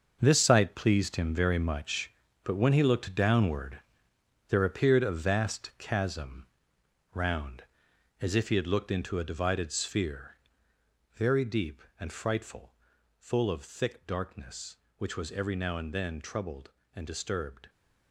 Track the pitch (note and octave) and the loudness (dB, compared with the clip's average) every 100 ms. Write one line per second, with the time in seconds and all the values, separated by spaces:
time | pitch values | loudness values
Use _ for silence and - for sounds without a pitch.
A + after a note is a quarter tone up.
0 | _ _ B2 D#3 - A#2 G2 - A2+ G2+ | _ _ 4 6 8 6 6 2 4 4
1 | F#2 - E2 D#2+ F2+ F2 E2 D2+ - - | 2 -2 -2 2 2 2 0 -2 -6 -8
2 | - _ _ _ - F#2+ C3 C#3 C#3 A#2+ | -8 _ _ _ -6 2 4 6 4 2
3 | - F#2 G2+ A#2 G2 C#2+ C2+ B1+ _ _ | 0 2 4 6 4 0 -6 -14 _ _
4 | _ _ _ _ _ G2+ F#2+ - C3+ C3 | _ _ _ _ _ 2 2 2 4 4
5 | A#2+ E2 F2+ G2+ G#2+ - - _ - G#2+ | 2 -2 0 2 0 -4 -14 _ -4 -2
6 | F#2+ D#2 C#2 B1+ - _ _ _ _ _ | -2 -6 -10 -14 -20 _ _ _ _ _
7 | _ F2+ F2+ E2 C#2 B1+ - _ _ _ | _ -2 0 0 -4 -14 -20 _ _ _
8 | _ _ F#2+ G#2+ - G2+ F2 G2+ - F#2+ | _ _ 0 0 2 0 2 -2 0 -4
9 | E2+ F#2 E2 E2+ F2+ F#2 D#2+ - - G#2+ | -2 -4 -4 -2 0 0 -4 -6 -4 -2
10 | E2+ C#2 - _ _ _ _ _ _ _ | -2 -6 -16 _ _ _ _ _ _ _
11 | _ - A2+ C3+ A#2+ A2 D#2+ D2 - _ | _ -2 0 0 0 -2 -2 -8 -20 _
12 | D#2 - A2+ A2 - - - _ _ _ | -12 -4 -2 -2 -6 -18 -20 _ _ _
13 | _ _ - A#2+ A2+ D#2+ - - B2+ - | _ _ -2 0 0 -2 -8 -4 -4 -4
14 | - F2+ F#2 - C2+ - - - _ _ | -6 -6 -6 -10 -14 -14 -16 -18 _ _
15 | G2 - E2 F#2 G2+ F#2 F2+ E2+ D#2+ F#2 | -6 -6 -6 -4 -2 -2 -2 -4 -4 -4
16 | F2+ D#2+ - A2+ F#2 C#2 - _ _ - | -4 -8 -8 -6 -6 -10 -16 _ _ -12
17 | D#2+ D#2+ - F#2+ C#2+ C2+ - _ _ _ | -10 -10 -6 -4 -6 -12 -20 _ _ _
18 | _ | _